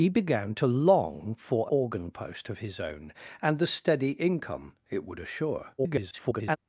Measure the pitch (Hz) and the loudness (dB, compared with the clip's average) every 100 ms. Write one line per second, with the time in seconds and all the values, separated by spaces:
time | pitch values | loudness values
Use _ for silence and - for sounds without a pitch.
0 | 180 190 180 117 101 110 135 123 165 185 | 4 2 2 0 0 2 2 6 6 6
1 | 80 73 98 113 - 120 - 143 123 110 | 4 -4 -8 -8 0 0 2 2 0 -4
2 | 85 - - - - 104 107 95 85 76 | -6 -8 -10 -10 -10 -8 -8 -6 -8 -8
3 | 76 - - - 156 151 170 - - 147 | -14 -16 -18 -2 0 2 0 0 2 2
4 | 135 143 170 170 - 73 71 _ _ 98 | 2 0 0 0 -4 -10 -10 _ _ -6
5 | 92 90 87 - 156 110 - - 135 143 | -6 -10 -10 -4 -2 -4 -6 -4 0 0
6 | 95 - - 107 107 156 | -2 -4 -2 -2 0 0